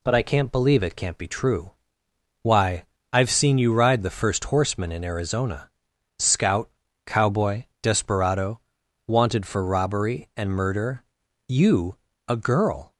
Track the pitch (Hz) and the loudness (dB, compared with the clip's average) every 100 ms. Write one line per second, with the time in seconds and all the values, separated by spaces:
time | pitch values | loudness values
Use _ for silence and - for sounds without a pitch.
0 | - 120 - 143 131 131 131 139 87 - | 4 2 2 0 0 0 4 4 2 -4
1 | 92 82 82 - 131 104 87 _ _ _ | -8 -8 -12 -4 -2 -2 -6 _ _ _
2 | _ _ _ _ 113 107 95 87 - _ | _ _ _ _ 2 4 2 -4 -12 _
3 | _ 123 127 - 147 135 120 113 120 127 | _ 0 2 2 2 4 2 4 2 2
4 | 92 - 110 - - 143 143 - 87 82 | -2 -2 -2 -2 0 0 0 -2 -6 -6
5 | 87 85 85 110 127 78 - _ _ _ | -6 -6 -4 -4 -4 -6 -14 _ _ _
6 | _ - - - 101 101 - _ _ _ | _ -4 -2 2 2 0 -4 _ _ _
7 | - 110 107 104 104 104 - _ 113 104 | -2 2 2 2 -2 -2 -10 _ -2 -2
8 | - 98 92 95 95 113 _ _ _ _ | -2 0 0 0 -4 -8 _ _ _ _
9 | - 113 117 117 95 101 92 95 95 101 | -2 2 2 0 -2 -4 0 0 0 -2
10 | 107 131 - - 101 95 95 98 117 131 | -2 -4 -10 -6 -4 -2 -2 -2 -4 -8
11 | _ _ _ _ - 131 202 123 87 - | _ _ _ _ -4 2 4 4 0 -10
12 | _ _ - 120 117 135 202 71 - | _ _ -6 -2 0 2 2 -2 -10